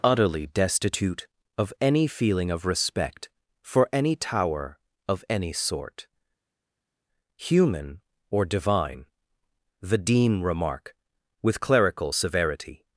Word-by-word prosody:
"Utterly 100 -12 +3
destitute 95 +2 0 0.3
of 105 -2 -2
any 150 +3 +4
feeling 100 -10 0
of 85 +1 -4
respect 90 -1 -1 0.3
for 130 -1 +3
any 145 +3 +2
tower 75 - -3 0.3
of 95 -1 -2
any 95 -7 -2
sort, - - -4 1.3
human 90 - +1 0.3
or 100 0 +2
divine," 95 -9 -1 0.7
the 110 +4 0
Dean 115 -1 +3
remark, 85 -2 -4 0.5
with - - +1
clerical - - +3
severity. - - -1
95 Hz, 100 wpm, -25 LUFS, 85-120 Hz, 1.3 s, any